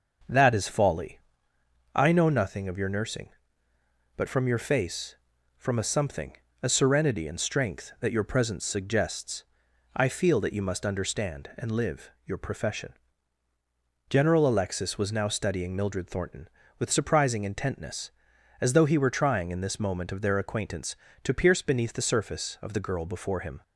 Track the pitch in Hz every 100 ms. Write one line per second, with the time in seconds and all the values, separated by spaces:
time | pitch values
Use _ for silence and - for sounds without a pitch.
0 | _ _ - 123 135 110 - - 101 85
1 | - - _ _ _ _ _ _ _ -
2 | 147 175 160 135 95 101 95 90 95 101
3 | 110 - - _ _ _ _ _ _ _
4 | _ - 104 135 127 117 - 139 87 -
5 | - - _ _ _ _ - 120 104 151
6 | 143 - 69 - _ _ 123 - 131 143
7 | 156 101 78 82 - 143 120 78 - -
8 | 127 113 98 131 117 98 - 104 95 110
9 | 82 - - - _ _ _ _ _ -
10 | 131 - 180 127 95 101 95 - 104 98
11 | 92 - 98 71 - - 113 110 110 67
12 | - _ - 90 - 101 110 - - -
13 | _ _ _ _ _ _ _ _ _ _
14 | _ 139 151 165 147 107 90 - 95 -
15 | 101 110 104 - 107 92 90 92 101 95
16 | 87 92 85 - - _ _ _ 120 -
17 | 147 156 139 113 101 104 135 - 73 -
18 | - _ _ _ _ _ 123 143 151 156
19 | 135 - 143 110 87 90 95 - 104 90
20 | 90 95 104 98 95 113 98 82 - -
21 | - - - 131 180 185 - 127 113 -
22 | - 120 - 78 - - - 101 95 90
23 | 82 87 - 90 85 69 _